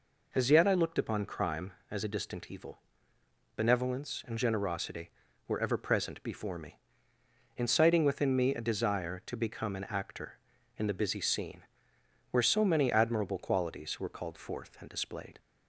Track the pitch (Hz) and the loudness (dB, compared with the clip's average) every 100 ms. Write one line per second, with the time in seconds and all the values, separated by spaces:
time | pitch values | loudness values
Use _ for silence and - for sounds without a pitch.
0 | _ _ _ 131 123 151 190 185 165 - | _ _ _ -2 6 6 6 4 2 0
1 | - 107 98 - 92 78 95 - _ 104 | 0 -2 -2 -2 0 0 -6 -10 _ -4
2 | 104 101 - 90 - 95 101 - _ _ | -2 -4 -4 -8 -8 -10 -10 -14 _ _
3 | _ _ _ _ _ - 113 120 127 127 | _ _ _ _ _ -2 2 4 2 -4
4 | 147 - - 113 120 110 98 85 - 85 | -6 -10 -6 0 0 2 0 -2 -6 -8
5 | 85 _ _ _ - 110 110 117 - 110 | -12 _ _ _ -4 -2 0 -2 2 0
6 | - - - 95 104 87 76 - _ _ | 0 -8 -8 -6 -6 -6 -8 -16 _ _
7 | _ _ _ _ _ - 120 - 165 165 | _ _ _ _ _ -4 0 4 6 6
8 | 147 139 139 131 127 135 113 104 110 101 | 4 4 2 4 2 0 -2 0 0 0
9 | 85 90 - 117 110 - 107 95 101 101 | -2 -6 -8 -4 -4 -2 -4 -4 -4 -4
10 | 98 - 76 - _ _ _ - 107 95 | -6 -10 -12 -14 _ _ _ -4 -2 0
11 | 104 104 - - 87 82 - _ _ _ | -2 -2 -2 -2 -4 -10 -20 _ _ _
12 | _ _ _ 123 - 214 208 160 135 110 | _ _ _ 0 2 2 4 4 4 4
13 | 113 113 98 98 - 98 85 80 78 - | 4 2 0 -4 0 0 0 -4 -10 -6
14 | 95 - 85 82 - 76 - - - - | -6 -4 -8 -8 -8 -8 -8 -16 -12 -8
15 | - 85 - - _ _ | -6 -8 -10 -18 _ _